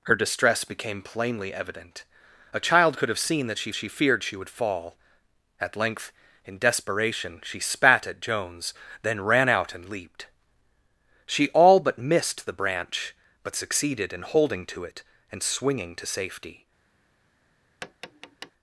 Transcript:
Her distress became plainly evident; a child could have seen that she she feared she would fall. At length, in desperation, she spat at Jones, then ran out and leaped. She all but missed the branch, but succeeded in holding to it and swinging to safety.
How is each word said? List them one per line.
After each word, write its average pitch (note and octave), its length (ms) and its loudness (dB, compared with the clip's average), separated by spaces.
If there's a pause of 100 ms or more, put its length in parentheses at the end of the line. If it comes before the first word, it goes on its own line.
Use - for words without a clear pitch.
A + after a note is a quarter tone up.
Her A2+ 120 4
distress A2 480 0
became G#2 380 -10
plainly A2 520 -6
evident; F2 520 -12 (480)
a G#2+ 60 -2
child E3 380 4
could B2 120 0
have G#2+ 100 -2
seen D3+ 260 -2
that G#2+ 140 -4
she A2 160 -6
she G#2+ 120 -8
feared B2 360 2
she - 120 -6
would F#2+ 140 -10
fall. F#2 480 -4 (640)
At - 160 -6
length, A2 360 -4 (320)
in G2 140 -16
desperation, G#2+ 840 -2
she - 160 -10
spat B2+ 480 4
at F2 120 -10
Jones, F2 540 -6 (300)
then G#2+ 180 -2
ran A#2 260 6
out G#2 280 2
and F2 120 -14
leaped. F#2+ 380 -12 (1000)
She - 220 0
all F#3 300 10
but C#3 200 0
missed D3 480 0
the F#2 120 -10
branch, F#2 560 -4 (280)
but G2+ 120 -8
succeeded A2 560 -2
in F2 120 -10
holding A#2 440 2
to - 160 -10
it - 200 -14 (280)
and F#2 120 -8
swinging A#2 540 -2
to - 100 -10
safety. - 580 -8 (2000)